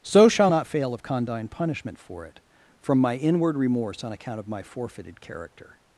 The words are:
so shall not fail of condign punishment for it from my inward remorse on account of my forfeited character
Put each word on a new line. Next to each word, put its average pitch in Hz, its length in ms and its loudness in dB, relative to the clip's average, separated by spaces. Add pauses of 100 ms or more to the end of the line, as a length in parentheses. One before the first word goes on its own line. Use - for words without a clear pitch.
so 214 260 8
shall 196 220 4
not 160 180 2
fail 131 280 -2
of - 80 -12
condign 117 460 -4
punishment 156 500 -6
for 85 260 -14
it - 160 -20 (400)
from 135 180 2
my 123 180 2
inward 160 400 0
remorse 123 480 -2
on 113 80 -8
account 107 260 -10
of 101 80 -12
my 104 160 -8
forfeited 101 580 -12
character - 580 -16 (180)